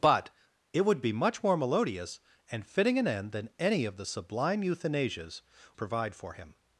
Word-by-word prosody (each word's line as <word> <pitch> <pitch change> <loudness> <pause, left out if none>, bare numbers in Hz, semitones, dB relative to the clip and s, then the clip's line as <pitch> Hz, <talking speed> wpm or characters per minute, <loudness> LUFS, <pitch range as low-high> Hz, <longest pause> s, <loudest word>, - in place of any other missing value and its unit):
But - - +6 0.4
it - - +4
would 200 -8 +3
be 115 -3 +1
much 215 - +1
more 190 -3 +5
melodious 90 - 0 0.3
and 115 -4 -7
fitting 225 - +3
an 260 - +3
end 105 0 -2
than 110 +1 -6
any 195 - +3
of 100 -2 -7
the 100 - -9
sublime 155 - -1
euthanasias 145 - -2 0.3
provide 115 -4 -4
for - - -12
him. - - -17
120 Hz, 175 wpm, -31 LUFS, -, 0.4 s, But